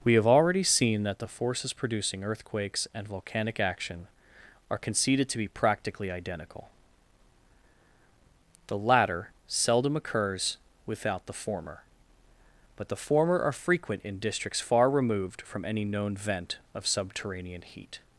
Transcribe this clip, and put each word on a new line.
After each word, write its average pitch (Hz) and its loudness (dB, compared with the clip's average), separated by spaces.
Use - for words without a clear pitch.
We 117 6
have 107 6
already 165 6
seen 110 4
that 101 -2
the 113 -8
forces 127 -4
producing 107 -4
earthquakes 104 -4
and 104 -10
volcanic 107 -4
action 90 -4
are 107 -2
conceded 135 0
to - -4
be 107 -2
practically 104 0
identical. 87 -10
The - -4
latter 104 4
seldom 131 2
occurs 101 -2
without 104 -4
the 120 -12
former; 85 -8
but 101 -8
the - -2
former 160 4
are 143 2
frequent 170 -2
in 98 -6
districts 104 -4
far 120 6
removed 113 0
from 98 -8
any 107 -2
known 104 -2
vent 95 -4
of - -4
subterranean 92 -6
heat. - -18